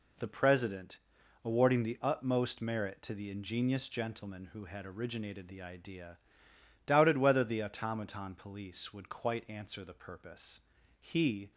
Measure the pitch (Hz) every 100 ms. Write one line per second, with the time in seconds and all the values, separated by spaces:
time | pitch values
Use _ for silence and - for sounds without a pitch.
0 | _ - 104 - 139 139 117 95 92 -
1 | _ _ _ _ 117 117 127 123 113 123
2 | 131 - 127 123 123 - 113 113 101 98
3 | - 104 101 98 98 117 127 135 - -
4 | 113 104 101 92 92 110 92 101 95 95
5 | 120 117 104 98 92 95 90 90 92 92
6 | 87 87 _ _ - - - _ - 147
7 | 156 143 139 131 113 113 104 - 113 110
8 | 101 104 98 92 104 101 95 90 - 101
9 | 92 - 120 117 - 107 104 - 90 -
10 | - 87 87 85 - - _ _ _ _
11 | - 165 151 101 101